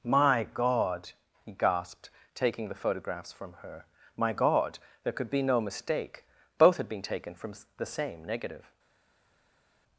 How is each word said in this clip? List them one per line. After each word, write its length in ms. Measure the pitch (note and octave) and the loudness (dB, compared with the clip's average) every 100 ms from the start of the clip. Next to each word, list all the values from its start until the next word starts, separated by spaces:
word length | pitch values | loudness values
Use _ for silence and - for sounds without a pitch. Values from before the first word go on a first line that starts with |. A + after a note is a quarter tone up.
"My 420 | A#2+ C#3 C#3+ B2 | 4 6 6 4
God!" 680 | G2+ - B2 B2 G2 F2+ - - _ _ | 0 0 2 2 0 -2 -8 -20 _ _
he 80 | - | -18
gasped, 580 | G2 G#2 F2 F2 - - _ _ | 2 2 2 -4 -16 -20 _ _
taking 360 | - B2+ A2+ G#2+ | -2 -2 0 -8
the 120 | - | -4
photographs 500 | A2 F#2+ G2 F2 - | -2 -2 -4 -8 -10
from 220 | - F#2 F2 | -14 -14 -14
her. 240 | F#2+ D#2+ - _ - - | -14 -14 -18 _ -20 -2
"My 160 | A2+ | -2
God!" 460 | A2 C3 D3 D#2+ - - _ | 2 4 4 0 -6 -20 _
There 100 | B2 | -6
could 160 | - A#2+ | -4 -2
be 140 | C#3 | 0
no 180 | C3+ B2 | 2 2
mistake. 640 | G#2 - - D3+ E2 - _ _ _ _ | 0 -6 -4 -4 -4 -14 _ _ _ _
Both 200 | E3 F3 | 6 6
had 120 | A#2+ | -6
been 140 | G#2+ | -8
taken 320 | - F#2+ F#2+ | -6 -6 -6
from 180 | F2+ G#2+ G2+ - _ | -10 -12 -12 -20 _
the 80 | |
same 400 | A#2+ - D3 E2 | -8 -6 -8 -8
negative! 480 | E2 A#2 G2+ D#2+ - _ _ _ _ _ _ _ _ _ _ _ _ | -8 -6 -6 -10 -18 _ _ _ _ _ _ _ _ _ _ _ _